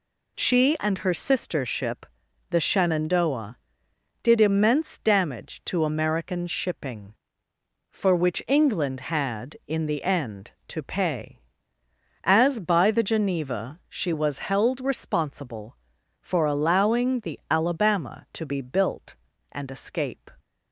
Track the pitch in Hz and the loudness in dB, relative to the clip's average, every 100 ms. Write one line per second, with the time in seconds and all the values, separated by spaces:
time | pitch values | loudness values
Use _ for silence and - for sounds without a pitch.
0 | _ _ _ - - 247 262 320 202 190 | _ _ _ -6 2 4 4 2 -2 0
1 | 190 175 - 269 - 151 123 - 120 120 | 0 -2 2 0 2 -4 -2 -4 -4 -4
2 | - _ _ _ _ 170 - 202 175 156 | -12 _ _ _ _ 0 0 0 2 0
3 | 156 180 170 123 104 - _ _ _ _ | 0 2 0 -2 -6 -14 _ _ _ _
4 | _ _ - 226 208 196 214 277 311 - | _ _ 2 4 6 4 4 2 -2 -2
5 | - 202 170 120 - - - 175 156 156 | 2 2 2 -4 -10 -12 -4 0 0 0
6 | 156 160 - 175 175 - - - 143 110 | 0 -2 -2 -6 -4 -4 -4 -4 -8 -10
7 | 98 - _ _ _ _ _ _ _ - | -14 -20 _ _ _ _ _ _ _ -2
8 | 196 175 175 - - 285 302 190 139 131 | 0 2 2 -2 0 2 4 2 -2 -4
9 | - 160 139 110 127 - - 160 156 151 | -2 -2 0 -4 -8 -14 -6 -2 0 -2
10 | - 185 127 98 - _ - 165 - 190 | 0 0 -2 -8 -12 _ -10 -8 -6 -2
11 | 180 127 - - _ _ _ _ _ _ | -2 -4 -10 -20 _ _ _ _ _ _
12 | _ _ - 202 269 254 175 170 202 220 | _ _ 2 4 4 2 2 4 4 2
13 | 208 220 202 175 135 113 120 156 _ - | 0 0 0 -2 -2 -4 -4 -12 _ -6
14 | 185 156 151 143 - 196 233 262 262 262 | -2 0 0 0 -2 2 2 0 -4 -4
15 | - 185 151 - 131 110 107 _ _ _ | -2 -2 -2 -6 -10 -10 -10 _ _ _
16 | _ _ - 180 151 143 156 185 208 233 | _ _ -2 0 2 2 2 2 2 0
17 | 247 254 180 - _ 160 165 165 208 202 | 0 -2 -4 -10 _ 0 0 2 2 2
18 | 123 101 - - 143 139 127 180 175 80 | -4 -10 -14 -10 -4 -4 -2 0 0 -2
19 | - - _ _ _ - 135 131 - - | -14 -20 _ _ _ -8 -8 -8 -6 -2
20 | 139 - - - _ _ _ | -4 -6 -18 -20 _ _ _